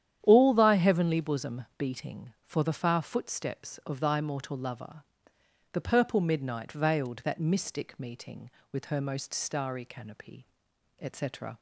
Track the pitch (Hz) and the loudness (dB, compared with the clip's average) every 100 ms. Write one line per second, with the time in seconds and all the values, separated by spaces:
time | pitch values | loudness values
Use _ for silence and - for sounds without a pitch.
0 | _ _ - 226 269 220 214 202 185 170 | _ _ 8 10 10 6 6 6 6 4
1 | 170 165 151 143 143 120 113 _ 139 127 | 2 2 0 -4 -4 -8 -12 _ -4 -4
2 | - - 123 _ _ 165 147 151 170 170 | -10 -12 -14 _ _ 0 0 0 0 0
3 | - 240 - - 135 - - - - 135 | 0 -6 -6 -8 -6 -8 -14 -14 -10 -2
4 | 147 151 151 139 - 135 127 120 - 160 | 0 0 -2 -6 -6 -6 -6 -8 -12 -16
5 | _ _ _ _ _ _ _ 175 - 240 | _ _ _ _ _ _ _ -6 2 2
6 | 240 214 170 156 131 117 - 147 156 156 | 4 2 2 0 -2 -8 -10 0 2 2
7 | 127 120 151 - 160 196 - - - - | -2 -4 -6 -2 -2 -2 -4 -10 -10 -12
8 | 123 120 - 110 117 _ _ 139 - 147 | -12 -12 -14 -14 -16 _ _ -10 -4 -4
9 | 139 135 - - - 151 135 127 123 - | -4 -6 -8 -8 -6 -4 -4 -8 -10 -14
10 | 107 104 - - - _ _ _ _ _ | -14 -16 -18 -18 -20 _ _ _ _ _
11 | 143 - 135 - 113 113 | -12 -6 -8 -6 -12 -10